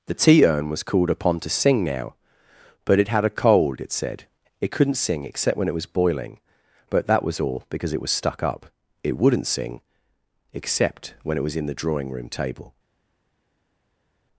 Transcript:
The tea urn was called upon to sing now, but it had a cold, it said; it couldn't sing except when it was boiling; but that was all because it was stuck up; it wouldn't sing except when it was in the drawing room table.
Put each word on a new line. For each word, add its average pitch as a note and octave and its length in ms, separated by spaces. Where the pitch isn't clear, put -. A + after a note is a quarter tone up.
The - 60
tea D#3 320
urn D2+ 240
was D#2 140
called F2+ 260
upon E2+ 320
to D#2+ 80
sing C3 340
now, B1+ 320
but G2 140
it G2+ 80
had G#2+ 160
a G#2+ 60
cold, F2 500
it - 120
said; A1+ 340
it G2 120
couldn't C#3 240
sing D2+ 300
except - 320
when F#2+ 100
it D#2+ 60
was E2+ 120
boiling; C#2 540
but F2+ 180
that G#2+ 160
was E2 160
all C2+ 300
because D#2+ 240
it - 80
was - 100
stuck - 320
up; C#2+ 220
it C2 140
wouldn't G#2+ 300
sing A#1 340
except - 600
when D#2 140
it C#2 60
was D2 120
in D#2 100
the C#2+ 80
drawing C#2+ 360
room B1 200
table. - 440